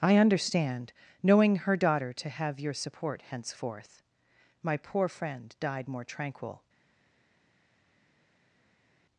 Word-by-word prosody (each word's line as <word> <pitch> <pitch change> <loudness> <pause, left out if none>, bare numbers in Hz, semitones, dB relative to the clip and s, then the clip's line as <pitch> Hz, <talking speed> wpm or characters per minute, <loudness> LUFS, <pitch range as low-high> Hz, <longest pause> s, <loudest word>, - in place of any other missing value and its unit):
"I 195 +4 +8
understand; 170 - +3 0.3
knowing 205 +1 +8
her 195 +2 +1
daughter 150 -8 +2
to 130 +5 -7
have 150 -1 -5
your 145 0 -4
support 150 +2 -6
henceforth, 125 -4 -9 0.6
my 160 -3 0
poor 190 +6 -1
friend 135 -10 -9
died 135 -3 -4
more 125 -3 -8
tranquil." 140 -1 -9
150 Hz, 105 wpm, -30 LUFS, 130-185 Hz, 0.6 s, I